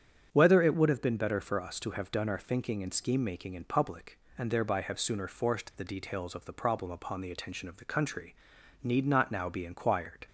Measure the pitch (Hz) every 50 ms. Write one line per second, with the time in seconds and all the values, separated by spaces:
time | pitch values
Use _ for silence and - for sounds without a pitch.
0 | _ - _ - - - _ 147 156 175 190 185 165 160 - 165 156 151 143 117
1 | - 127 117 104 110 104 110 98 - - 101 95 90 92 - - - 107 98 101
2 | 95 - - 110 107 107 98 95 - - 123 127 123 - 113 101 95 90 - -
3 | - 127 123 135 127 101 87 - - 98 92 87 - _ - 147 143 - 85 -
4 | - - - _ _ - - - 123 113 120 117 110 104 101 98 95 - 98 -
5 | - - 117 101 92 90 - - 120 117 117 101 - - - - 98 92 98 95
6 | - - 101 98 90 87 - - - - - - - 120 113 104 95 87 87 87
7 | - - 104 92 92 90 87 - - - 90 - - 90 82 - - - - 151
8 | 151 - - - - - - - - - - - - - - _ - 123 120 135
9 | 131 143 139 131 - - 110 95 90 87 85 95 87 85 87 - - 113 104 90
10 | 85 - - - - -